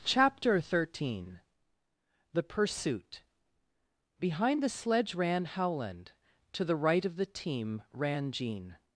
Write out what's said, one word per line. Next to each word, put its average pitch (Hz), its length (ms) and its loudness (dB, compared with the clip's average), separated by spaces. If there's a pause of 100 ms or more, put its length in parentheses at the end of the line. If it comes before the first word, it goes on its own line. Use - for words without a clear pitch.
CHAPTER 254 580 4
thirteen 117 800 -2 (920)
THE 165 80 2
PURSUIT - 800 -2 (1000)
Behind 220 440 0
the 269 60 0
sledge 226 440 0
ran 175 320 0
Howland, 139 680 -4 (400)
to 190 120 -2
the 165 100 2
right 160 300 4
of 170 120 -4
the 190 100 -2
team 110 560 -4 (100)
ran 143 380 -2
Jean. 101 460 -6 (180)